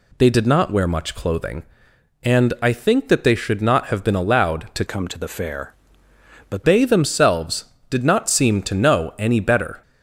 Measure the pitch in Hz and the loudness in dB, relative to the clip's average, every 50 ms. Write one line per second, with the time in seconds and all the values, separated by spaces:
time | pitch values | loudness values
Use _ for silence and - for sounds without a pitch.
0 | _ _ - _ 127 127 117 117 107 120 139 170 - - 101 101 92 87 85 80 | _ _ -2 _ 2 4 4 4 2 2 2 2 0 0 0 0 0 0 -2 -2
1 | - - - - - 85 82 82 - - 60 80 - _ _ _ _ _ _ _ | -4 -8 -12 -6 -4 -4 -4 -4 -6 -8 -10 -12 -14 _ _ _ _ _ _ _
2 | _ _ _ _ - 123 127 123 123 120 120 - 120 120 120 - - 208 233 269 | _ _ _ _ -2 2 2 4 2 2 0 -2 -2 -2 -2 0 0 0 0 0
3 | 262 - - - - 131 117 104 - - 110 98 107 113 123 135 - - 117 101 | 2 2 0 2 4 0 0 0 -2 -4 -4 0 2 2 2 0 0 -2 -6 -2
4 | 95 110 101 95 90 98 120 127 101 85 82 80 - - _ - 92 - - 101 | 0 -2 0 0 0 0 2 2 2 0 -2 -6 -8 -12 _ -6 -6 -6 -4 -6
5 | 90 82 - 82 85 80 - - 90 80 71 69 69 - _ _ _ _ _ _ | -6 -8 -8 -10 -10 -10 -8 -8 -8 -8 -8 -10 -12 -14 _ _ _ _ _ _
6 | _ _ _ _ _ _ - - - _ 101 98 - 151 185 226 269 247 233 185 | _ _ _ _ _ _ -20 -20 -12 _ -10 0 2 4 4 4 4 2 2 2
7 | 147 - - - 151 113 90 82 82 82 - - - _ _ _ _ _ 131 127 | 2 0 0 2 2 2 2 0 -4 -6 -8 -10 -10 _ _ _ _ _ -4 0
8 | 120 151 185 226 - - - - 139 117 104 98 98 - 101 95 113 151 139 90 | 2 2 0 0 0 -2 0 2 2 2 2 0 -2 -4 -2 0 2 2 2 2
9 | 82 76 - - 104 113 120 113 98 117 120 120 - - - - _ _ _ _ | -2 -6 -8 -4 -2 0 0 0 2 0 0 0 -2 -6 -12 -18 _ _ _ _